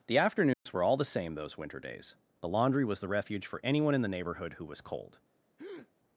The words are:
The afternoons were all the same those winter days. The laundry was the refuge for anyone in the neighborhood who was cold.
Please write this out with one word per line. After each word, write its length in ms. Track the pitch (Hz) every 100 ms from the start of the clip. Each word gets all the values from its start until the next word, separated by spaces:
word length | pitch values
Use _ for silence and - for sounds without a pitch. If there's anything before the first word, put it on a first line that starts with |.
| -
The 100 | 123
afternoons 560 | 196 - 156 127 -
were 100 | 95
all 140 | 90 135
the 80 |
same 300 | 139 113 85
those 220 | 76 73 -
winter 220 | 76 69
days. 360 | 65 58 - - _ _
The 60 | 87
laundry 360 | 101 127 135
was 180 | 123 98
the 60 | 92
refuge 380 | 104 - 104
for 160 | - -
anyone 320 | 123 147 151
in 60 | 139
the 80 | 107
neighborhood 460 | 90 85 82 85
who 100 | -
was 160 | 78 73
cold. 380 | - 69 50 - _ _ _ _ 370 359 233 _ _